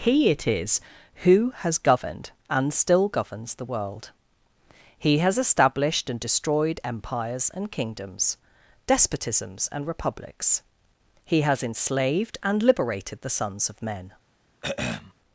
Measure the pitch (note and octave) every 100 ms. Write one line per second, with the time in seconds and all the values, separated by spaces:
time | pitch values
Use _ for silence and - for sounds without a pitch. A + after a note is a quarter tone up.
0 | A#3 C#4 B3+ D3 - G2 E2+ - - -
1 | - - F3+ F#3+ A#3+ - E3+ D#3+ D3+ B2+
2 | E2+ - - _ _ C#3 C#3 - - F3+
3 | G3+ C3 G#2 G#2 A2+ - B2 A#2+ G2+ G2+
4 | - _ _ _ _ _ _ - - _
5 | D3+ D3 F3+ A3 C4 - C3 C#3 D3 -
6 | - A#2 A#2 - - D3+ D#3 D#3+ C3 A2+
7 | - A#2+ A2+ B2+ - F#3 G#3 - A2+ G#2+
8 | G2 F#2 - - _ _ _ _ - C4
9 | - - - A2 G2+ F#2+ - D3 C#3+ -
10 | C#3+ - - - - - _ _ _ _
11 | _ _ - D#3+ D3 C3+ B2 A2+ - C3+
12 | C3 D#3+ A3+ - G3 G#3 A#3 B3 B2 G2+
13 | - G#2+ C3 - G#2+ G2 - G#2 A2 G2+
14 | F#2 - _ _ _ _ - - A#1+ G#1+
15 | - _ _